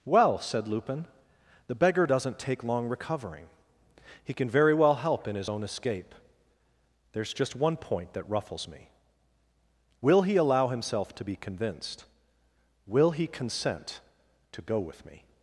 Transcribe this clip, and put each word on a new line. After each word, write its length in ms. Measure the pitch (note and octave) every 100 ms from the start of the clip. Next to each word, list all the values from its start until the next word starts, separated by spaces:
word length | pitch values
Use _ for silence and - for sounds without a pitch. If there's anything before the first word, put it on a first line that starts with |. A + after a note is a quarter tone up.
"Well" 340 | - G3 G#3 F#2+
said 280 | - A#2 G#2+
Lupin, 400 | G#2+ - C#3+ E3 _ _ _ _ _ -
"the 80 |
beggar 320 | A#2+ F3+ F#3
doesn't 340 | E3 C3 C3 A2
take 240 | C#3 B2+
long 240 | A#2 A#2+ A#2+
recovering. 640 | B2 - D#3+ G#2+ D#2 E2 _ _ _ _ _ - -
He 100 | -
can 160 | B2+ B2
very 260 | B2+ D#3
well 200 | D#3 D3+
help 320 | C3+ D#3+ C3 -
in 80 |
his 160 | G2+ G2
own 160 | G#2
escape. 500 | G#2 - B2+ F#2+ - - _ _ _ _ _ _ _ _ _
There's 200 | G#2+ A2
just 240 | - C#3 B2
one 200 | D#3 D#3+
point 360 | - F#2+ F2
that 160 | G2+ F2+
ruffles 400 | G#2 - E2 -
me: 220 | C#2+ - _ _ _ _ _ _ _ _ _ _ _
will 200 | B2+ F#3+
he 140 | F#3+ G3
allow 320 | D3+ C3 B2+
himself 460 | B2 - A2 F#2+ -
to 80 |
be 140 | G2+ F#2+
convinced? 680 | - F2+ A2 D2 - - - _ _ _ _ _ _ _ -
Will 260 | A#2+ E3
he 140 | D3+ D#3+
consent 760 | - A#2+ - C#3 F2 - - _ _ _ _ _
to 100 | -
go 180 | E2+ A2
with 260 | E2+ C2+ -
me? 180 | - _ _